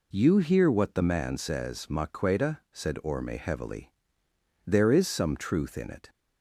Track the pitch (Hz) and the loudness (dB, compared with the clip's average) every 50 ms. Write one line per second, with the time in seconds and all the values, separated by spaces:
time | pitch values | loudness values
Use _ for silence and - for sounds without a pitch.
0 | _ _ - 98 113 156 190 208 165 147 185 190 185 160 117 101 101 - _ 92 | _ _ -2 4 4 6 6 6 4 4 4 4 6 4 4 2 0 0 _ 0
1 | 90 87 87 82 67 64 67 - - - 78 67 62 64 64 - - - 80 76 | 2 2 0 0 -2 -4 -6 -6 -4 -4 -4 -4 -4 -6 -8 -10 -8 -6 -4 -4
2 | 78 - - - - 92 95 101 135 151 156 - _ _ _ - - - 71 - | -4 -6 -6 -4 0 0 2 2 0 -2 -4 -8 _ _ _ -8 -6 -6 -6 -4
3 | - 78 73 65 62 60 58 58 - 92 78 62 60 53 53 52 - _ _ _ | -6 -6 -4 -4 -6 -6 -8 -8 -6 -6 -6 -6 -6 -10 -10 -12 -14 _ _ _
4 | _ _ _ _ _ _ _ _ _ _ _ _ _ - 95 104 107 110 131 175 | _ _ _ _ _ _ _ _ _ _ _ _ _ 0 2 4 4 6 4 4
5 | 185 - - - 92 80 69 - - - 101 82 71 - - - 60 - - - | 2 0 -2 -2 -2 -2 -2 -4 -4 -4 -2 -2 -2 -4 -8 -12 -12 -12 -14 -16
6 | - - _ _ _ _ _ _ | -20 -20 _ _ _ _ _ _